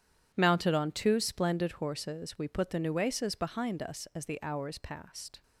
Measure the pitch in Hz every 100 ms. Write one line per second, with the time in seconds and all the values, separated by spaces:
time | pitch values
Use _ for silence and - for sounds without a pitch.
0 | _ _ _ - 180 175 180 156 151 -
1 | 214 220 - - 175 170 175 - 147 147
2 | - 160 165 - 147 - 185 170 160 156
3 | 226 - 220 - 165 - 240 170 - -
4 | - 165 147 151 151 147 143 - - 151
5 | - - - - _ _